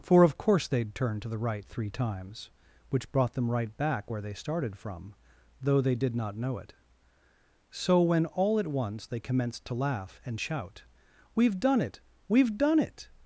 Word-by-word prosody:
for 180 -1 +8
of 160 -6 +5
course 200 -8 +3
they'd 120 -7 -1
turned 110 -6 -2
to 115 - -8
the 115 - -4
right 110 -3 -3
three 110 -3 -6
times, 105 -2 -6 0.4
which 125 -5 -2
brought 130 -3 +2
them 125 -3 -1
right 115 -2 -2
back 140 -7 -2
where 110 -3 -5
they 105 0 -8
started 145 - -4
from, 100 -1 -11 0.5
though 140 +1 +4
they 130 -1 +2
did 125 0 -1
not 105 -3 -4
know 125 +2 -3
it. - - -16 1.0
So 180 -1 +3
when 170 -1 +4
all 195 +6 +1
at 210 - 0
once 110 -8 -4
they 115 +2 -6
commenced 120 0 -2
to 125 - -5
laugh 120 -7 -3
and 115 -3 -6
shout: 140 - -5 0.5
"We've 230 -4 +4
done 265 +2 +4
it! - - -5 0.3
We've 230 -1 +5
done 305 +4 +5
it! - - -2
125 Hz, 190 wpm, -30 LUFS, 110-160 Hz, 1.0 s, for